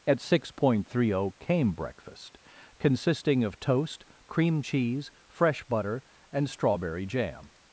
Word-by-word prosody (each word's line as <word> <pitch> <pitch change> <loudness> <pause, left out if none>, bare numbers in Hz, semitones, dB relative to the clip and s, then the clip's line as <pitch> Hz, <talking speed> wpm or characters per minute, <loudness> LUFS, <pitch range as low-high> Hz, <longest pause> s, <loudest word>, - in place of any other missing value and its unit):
At 145 - +5
six 175 -2 +1
point 120 -8 +2
three 120 -2 +2
zero 95 -1 -1
came 155 - +2
breakfast, 80 0 -12 0.4
consisting 145 -1 +3
of 105 -4 -4
toast, 140 +3 0 0.2
cream 160 -3 +2
cheese, 135 +1 -2 0.2
fresh 165 -6 +1
butter, 115 +1 -2 0.3
and 140 0 0
strawberry 90 - -1
jam 95 - -4
130 Hz, 130 wpm, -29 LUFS, 105-145 Hz, 0.4 s, At